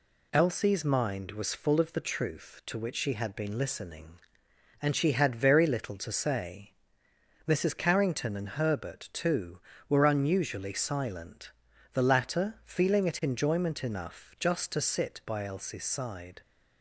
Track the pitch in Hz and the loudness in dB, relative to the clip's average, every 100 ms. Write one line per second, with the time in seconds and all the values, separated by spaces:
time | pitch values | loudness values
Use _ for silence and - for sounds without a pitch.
0 | _ _ _ 143 175 - 202 190 147 135 | _ _ _ 4 4 4 2 2 2 2
1 | 110 98 95 107 104 - 147 151 160 - | 2 -2 -6 -6 -6 -2 2 4 2 -2
2 | - - 107 82 - - - 117 117 - | -4 -4 -4 -4 -16 -18 -10 -6 -6 -4
3 | 143 107 113 104 104 110 135 - 90 78 | -4 -2 -4 -4 -6 -2 -4 -4 -8 -10
4 | 78 82 - _ _ _ _ _ 147 139 | -16 -20 -20 _ _ _ _ _ -2 2
5 | 165 120 143 117 135 151 165 117 - 101 | 0 4 2 4 6 6 6 0 -4 -10
6 | - - 151 127 90 95 101 _ _ _ | -6 -4 -2 -2 -4 -10 -18 _ _ _
7 | _ _ _ _ - 151 165 - 170 190 | _ _ _ _ -2 0 0 0 2 2
8 | 196 156 113 101 101 135 160 139 90 87 | 2 0 -4 -4 -6 -2 0 0 -4 -12
9 | - - 170 139 87 87 - - _ 143 | -14 -4 0 0 -2 -12 -20 -20 _ 4
10 | 147 147 143 190 143 101 98 - - 143 | 6 4 2 2 0 -4 -6 -6 -4 -2
11 | 131 90 85 - - _ _ _ - 131 | -2 -6 -10 -16 -20 _ _ _ -4 2
12 | 127 131 123 170 202 - - - 185 202 | 4 4 2 -2 -2 -6 -8 0 4 4
13 | 180 - 143 120 143 170 175 147 127 101 | 2 0 -2 0 2 2 0 -2 -4 -4
14 | 85 - - - 170 175 - 151 - - | -6 -12 -20 -2 -2 0 -2 -2 -2 -2
15 | 156 - - 107 101 95 - 110 - - | -4 -6 -6 -4 -4 -6 -8 -8 -6 -6
16 | 123 92 87 90 _ _ _ _ | -6 -8 -12 -16 _ _ _ _